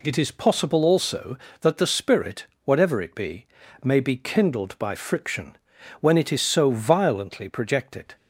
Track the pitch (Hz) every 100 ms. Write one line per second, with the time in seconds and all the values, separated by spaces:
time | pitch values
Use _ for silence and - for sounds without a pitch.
0 | 151 143 143 - 226 - 151 165 160 185
1 | - - - 127 - - 156 156 180 -
2 | - 214 - - - _ - 139 180 117
3 | 82 - 92 82 _ _ - - 127 139
4 | 131 127 - 214 190 117 95 - 107 -
5 | - 170 - - 78 _ _ _ - -
6 | 151 165 - 139 - - 143 113 110 175
7 | 185 98 98 - 98 - 110 139 - -
8 | - -